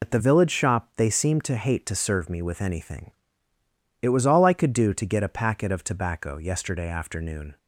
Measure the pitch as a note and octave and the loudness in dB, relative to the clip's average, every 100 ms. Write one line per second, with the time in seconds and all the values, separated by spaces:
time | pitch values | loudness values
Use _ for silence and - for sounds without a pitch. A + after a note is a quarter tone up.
0 | - A#2+ A#2 D#3+ F3 - D3 A#2 _ - | 0 2 6 6 6 2 2 0 _ 0
1 | A2+ - D3+ D#3 - A#2+ B2+ A#2 - F#2 | 0 2 0 0 -2 -4 0 -2 -2 -4
2 | - G2 E2 E2+ F2 E2+ G2 E2 - C#2 | 0 -2 -2 -4 -4 -4 -4 -4 -8 -14
3 | - _ _ _ _ _ _ _ _ _ | -14 _ _ _ _ _ _ _ _ _
4 | B2 B2+ C3 D#3+ F#3 F3+ D3+ A#2+ G#2+ F#2+ | 0 2 4 6 6 4 0 2 2 0
5 | G2 G#2+ G2 - A2+ G#2 G2+ F#2 - F#2 | -2 -2 -2 -2 -4 -2 -4 -4 -4 -4
6 | F#2 E2 D2+ D2 E2 F2+ - F2 E2+ E2+ | -4 -4 -8 -8 -6 -6 -4 -6 -4 -6
7 | D#2 E2 E2 D2+ D2 D2 | -6 -8 -8 -8 -12 -16